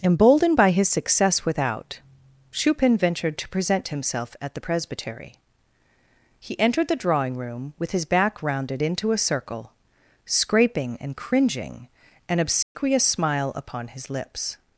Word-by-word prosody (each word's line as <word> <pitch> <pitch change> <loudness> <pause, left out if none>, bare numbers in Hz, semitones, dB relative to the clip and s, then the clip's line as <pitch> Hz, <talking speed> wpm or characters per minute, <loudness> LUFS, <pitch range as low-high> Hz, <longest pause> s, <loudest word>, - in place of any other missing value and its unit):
Emboldened 255 - +6
by 200 -4 +7
his 195 +1 +3
success 195 -2 +3
without, 140 -8 -3 0.5
Chupin 265 - +3
ventured 170 -4 -1
to - - -6
present 190 0 -1
himself 130 -5 -4
at 140 0 -9
the - - -9
presbytery. 170 -1 -6 1.0
He - - -10
entered 240 +10 +2
the 335 - +1
drawing 150 - -1
room 125 +3 -9
with 170 0 -5
his 185 -4 -1
back 195 +6 +1
rounded 135 -2 -4
into 180 +8 -1
a 225 - +1
circle, 115 - -2 0.5
scraping 210 - +2
and 140 -1 -9
cringing, 250 - -1 0.4
an 175 -1 0
obsequious 265 - +1
smile 145 - +1
upon 120 -3 -9
his 130 +2 -13
lips. 135 -1 -6
170 Hz, 140 wpm, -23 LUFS, 135-210 Hz, 1.0 s, by